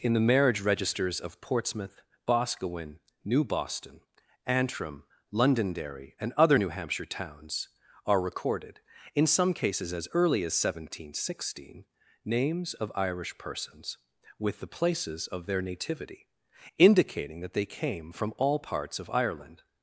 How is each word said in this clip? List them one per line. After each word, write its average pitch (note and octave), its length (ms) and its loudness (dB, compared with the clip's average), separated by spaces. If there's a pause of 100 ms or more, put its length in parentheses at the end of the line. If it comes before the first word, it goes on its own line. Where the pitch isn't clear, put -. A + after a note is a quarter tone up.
In A#2 100 2
the A2+ 160 4
marriage B2+ 320 4
registers G2 580 0
of - 220 -10
Portsmouth, A2 600 -4 (260)
Boscawen, F2 680 -2 (280)
New B2+ 200 2
Boston, D2 560 -4 (480)
Antrim, A#2+ 560 -2 (260)
Londonderry, F2+ 920 0
and A2 160 -4
other D3+ 220 8
New G2+ 140 4
Hampshire F2+ 360 -6
towns, D2+ 640 -10 (400)
are G2+ 140 6
recorded, F#2 580 -4 (340)
in D3+ 140 4
some F3+ 260 2
cases F#2 400 -2
as E2+ 200 -4
early D#3 320 2
as D#2+ 80 -2
seventeen D#2+ 600 -4
sixteen, - 720 -10 (420)
names D3 500 0
of G#2 200 -4
Irish F2+ 420 -2
persons, - 600 -10 (420)
with G#2 220 -2
the F#2 80 -10
places D#3+ 580 -2
of F2+ 200 -6
their G2 140 0
nativity, F#2 680 -6 (480)
indicating F2 640 6
that F2+ 120 -8
they G#2 120 0
came F2+ 480 -6
from A2 240 -4
all C#3+ 240 0
parts D2+ 400 -6
of F2 100 -10
Ireland. F2+ 520 -4 (200)